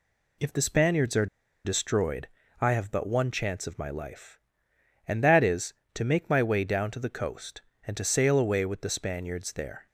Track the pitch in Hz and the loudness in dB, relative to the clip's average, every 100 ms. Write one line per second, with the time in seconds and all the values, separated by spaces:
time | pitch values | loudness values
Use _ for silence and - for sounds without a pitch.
0 | _ _ _ _ 147 - - 156 160 170 | _ _ _ _ -4 -2 0 2 4 4
1 | 123 110 104 _ _ _ - 92 - 113 | 2 2 0 _ _ _ -4 -4 0 2
2 | 82 65 - _ _ _ 120 117 101 101 | 2 -2 -10 _ _ _ 0 0 -2 -4
3 | 98 123 131 - 107 92 - 85 73 73 | 0 0 0 -2 -4 -4 -8 -8 -8 -8
4 | 71 - - - _ _ _ _ _ _ | -10 -14 -20 -20 _ _ _ _ _ _
5 | - 107 139 165 110 87 - _ _ - | -4 2 6 6 6 2 -4 _ _ -4
6 | 117 165 - 143 113 104 95 101 107 123 | 0 0 2 2 2 0 2 0 -2 -4
7 | 120 - 80 - - - _ _ - 104 | -8 -4 -6 -6 -14 -16 _ _ -8 -6
8 | 95 - 135 139 113 101 95 98 98 - | -2 2 4 4 2 2 0 -4 -6 -4
9 | 98 90 90 90 - - 73 - _ | -4 -6 -4 -6 -6 -8 -10 -10 _